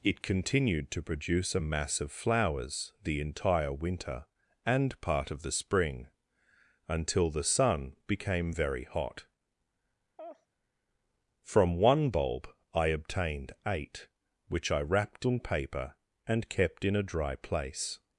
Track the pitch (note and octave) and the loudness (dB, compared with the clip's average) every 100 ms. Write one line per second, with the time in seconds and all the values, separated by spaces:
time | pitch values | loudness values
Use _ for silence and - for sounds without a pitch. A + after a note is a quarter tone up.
0 | G#2 - - F#2+ - C3+ C3 D#2+ C#2+ - | 2 0 0 0 2 2 4 2 -2 -8
1 | - D#2 - F2 F2 F#2+ D#2 D2+ D2 - | -4 -6 2 0 2 -2 0 -2 -2 -2
2 | D2 - A2+ A2+ G2 C#2 B1 - - _ | -4 -4 0 2 2 0 -6 -8 -10 _
3 | E2 D2 D2+ D2 G2 F2 D2 C#2 E2 F2+ | -4 -2 -2 -2 2 2 2 -2 -4 -4
4 | - B1 - _ _ _ - B2+ C3+ - | -6 -10 -12 _ _ _ 0 2 0 -2
5 | - D2 C2+ C#2+ C2+ - - G2 D#2+ B1+ | 0 0 0 -6 -4 -6 2 2 2 -2
6 | B1 _ _ _ _ _ _ _ - E2 | -14 _ _ _ _ _ _ _ -4 -2
7 | D#2+ G2 E2+ D2+ C#2+ - C3 D#2+ C2+ - | 0 2 2 2 0 2 4 2 -4 -14
8 | - G#2 - F2 E2+ E2 C#2+ C2 B1+ E2 | -4 -4 0 0 0 0 -2 -2 -4 -4
9 | C2 - - _ _ _ _ _ _ _ | -4 -8 -20 _ _ _ _ _ _ _
10 | _ - E4 D4+ _ _ _ _ _ _ | _ -18 -18 -18 _ _ _ _ _ _
11 | _ _ _ _ - G#2+ F2+ F2 A2 D3+ | _ _ _ _ 2 4 4 6 6 6
12 | D3 E2+ C2+ B1+ - _ _ E2+ D#2+ D#2 | 4 2 0 -2 -8 _ _ 0 2 0
13 | - - E2 D2 C2+ - G#2 F2+ - - | -2 -4 -2 -4 -10 -8 -4 -4 -6 -14
14 | - _ _ _ _ D#2+ - D#2 D2 G2 | -18 _ _ _ _ -4 0 0 2 0
15 | G#2 - B2 B2 - E2+ C2+ C#2 C2 - | 0 -2 0 0 -2 -4 -2 -6 -8 -12
16 | _ _ - A2+ - - F2+ - G2+ G#2 | _ _ -2 -2 0 2 2 2 0 0
17 | G2 E2 D2 C2 - E2 C2+ - - - | 0 -2 -2 -4 -4 -4 -4 -8 -10 -10
18 | _ | _